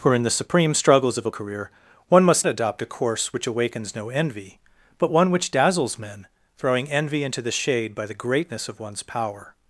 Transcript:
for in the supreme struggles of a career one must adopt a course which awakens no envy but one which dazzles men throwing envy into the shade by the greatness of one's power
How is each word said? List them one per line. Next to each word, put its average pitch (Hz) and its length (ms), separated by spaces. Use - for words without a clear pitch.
for 131 140
in 120 80
the 113 80
supreme 160 420
struggles 135 460
of 110 80
a 107 40
career 101 420
one 185 160
must 170 200
adopt 113 360
a - 20
course - 480
which 123 140
awakens 120 480
no 110 140
envy 123 500
but 165 140
one 180 180
which 180 220
dazzles 147 440
men 104 300
throwing 131 320
envy 147 320
into 131 180
the 117 120
shade 113 420
by 107 120
the 107 60
greatness 120 560
of - 120
one's 104 240
power 104 500